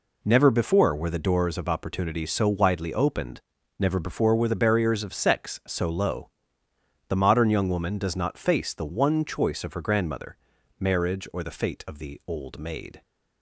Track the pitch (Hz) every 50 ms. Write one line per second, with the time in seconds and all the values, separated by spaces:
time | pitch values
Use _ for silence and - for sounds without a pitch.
0 | _ _ _ _ _ 104 113 127 143 139 113 120 113 - 196 202 160 90 76 76
1 | 82 85 80 82 73 92 90 90 87 87 80 90 80 87 82 - - 80 - -
2 | 90 82 78 82 80 80 - - 110 104 104 95 101 92 92 78 82 82 - -
3 | 135 147 - - 69 60 58 - _ _ _ _ _ _ _ - 95 92 87 90
4 | 78 85 - - 113 110 113 113 117 110 110 92 117 113 110 113 113 113 113 101
5 | 107 95 - - - 185 - - - - - - _ - - - 95 85 82 90
6 | 101 92 64 60 - _ _ _ _ _ _ _ _ _ _ _ _ _ _ _
7 | _ _ 95 95 98 98 110 120 117 110 107 104 98 92 90 87 85 87 104 98
8 | 98 92 90 92 87 90 - - - - 170 107 76 - - - 80 73 82 104
9 | 135 147 156 156 156 - - - 127 82 76 - - 90 - 90 78 - 107 104
10 | 92 80 71 58 - - - _ _ _ _ _ _ _ _ _ 98 95 95 90
11 | 87 87 95 95 - - - 90 82 80 - - - 92 76 _ - - 73 71
12 | 71 71 71 - _ - 82 76 69 67 - - 76 82 80 60 50 50 50 -
13 | _ _ _ _ _ _ _ _